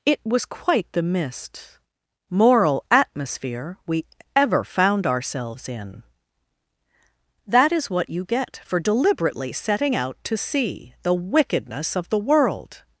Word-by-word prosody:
It 295 0 +4
was 240 +2 0
quite 235 - -1
the 170 - 0
mist 170 -7 -5 0.5
moral 205 - +5
atmosphere 145 - 0
we 160 -1 -2 0.3
ever 280 0 +4
found 195 +1 +2
ourselves 125 -1 -3
in. 105 -6 -10 1.4
That 255 - +5
is 320 -7 -1
what 180 -2 -2
you 175 +2 -4
get 240 +7 -4
for 180 - -1
deliberately 240 - +1
setting 250 +6 0
out 130 +1 -3
to 220 - -2
see 215 - -3
the 180 - +2
wickedness 180 - 0
of 175 -1 -4
the 215 - +1
world! 290 +8 +1
185 Hz, 130 wpm, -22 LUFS, 155-250 Hz, 1.4 s, moral